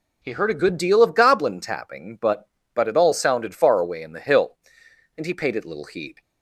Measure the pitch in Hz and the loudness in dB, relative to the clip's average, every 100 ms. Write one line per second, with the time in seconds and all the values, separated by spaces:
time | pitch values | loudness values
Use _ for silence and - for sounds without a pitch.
0 | _ _ - 123 208 156 180 175 180 208 | _ _ -14 -6 -6 0 -2 -2 0 4
1 | 226 160 240 262 135 92 - 80 - 69 | 4 6 4 4 0 -6 -10 -10 -10 -18
2 | 87 113 113 104 _ _ _ - 113 113 | -16 -2 0 0 _ _ _ -4 0 2
3 | 170 139 147 123 110 - 156 104 87 82 | 2 2 -2 -2 -4 2 4 4 0 -6
4 | 80 80 - 135 85 _ _ _ _ _ | -12 -14 2 2 2 _ _ _ _ _
5 | _ - 160 175 147 110 82 76 73 - | _ -12 -10 -4 -4 -4 -8 -16 -14 -14
6 | 71 - _ _ | -14 -18 _ _